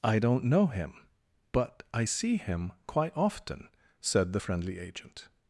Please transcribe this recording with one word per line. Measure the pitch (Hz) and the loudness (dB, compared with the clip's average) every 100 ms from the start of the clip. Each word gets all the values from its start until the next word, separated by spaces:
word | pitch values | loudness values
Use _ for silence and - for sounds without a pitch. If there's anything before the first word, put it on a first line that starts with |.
"I | 113 110 | 4 4
don't | 117 127 | 4 4
know | 120 165 | 4 4
him, | 196 98 78 - _ _ _ _ _ | 4 0 -6 -10 _ _ _ _ _
but | 127 120 _ - | 0 0 _ -8
I | 120 | -4
see | 113 - 226 240 | -2 -2 -2 -2
him | - 87 87 - - | -2 -4 -4 -8 -4
quite | 151 160 - | -2 -2 0
often," | 202 - - 67 - _ _ _ | 0 -2 -12 -12 -14 _ _ _
said | - 104 90 | 0 2 2
the | 98 | -2
friendly | - 90 90 90 | -2 -4 -4 -8
agent. | 90 - - - - _ | -12 -14 -16 -20 -20 _